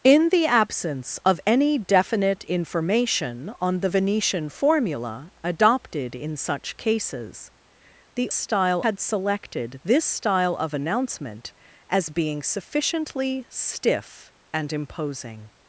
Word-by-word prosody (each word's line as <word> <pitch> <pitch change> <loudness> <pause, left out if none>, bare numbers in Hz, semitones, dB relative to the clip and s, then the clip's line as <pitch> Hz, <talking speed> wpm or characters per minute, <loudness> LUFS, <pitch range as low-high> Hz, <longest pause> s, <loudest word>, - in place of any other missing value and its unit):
In 295 +6 +8
the 335 -3 +4
absence 175 - +1
of 190 -2 +4
any 280 +7 +4
definite 195 -1 +2
information 175 - -1
on 180 0 0
the 190 - +1
Venetian 195 -3 +1
formula 155 - -1
adopted 170 - +2
in 150 +3 -7
such 140 +1 -4
cases, 220 -2 -3 0.6
the 245 0 -2
style 185 -4 +1
had 215 -3 +1
selected 195 - -3
this 255 - +3
style 185 -4 +1
of 155 -2 -3
announcement 145 - -4 0.4
as 185 -4 +1
being 150 -2 -2
sufficiently 265 - -2
stiff - - -2 0.2
and 155 -1 -2
imposing. 135 -7 -7
185 Hz, 110 wpm, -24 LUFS, 150-230 Hz, 0.6 s, In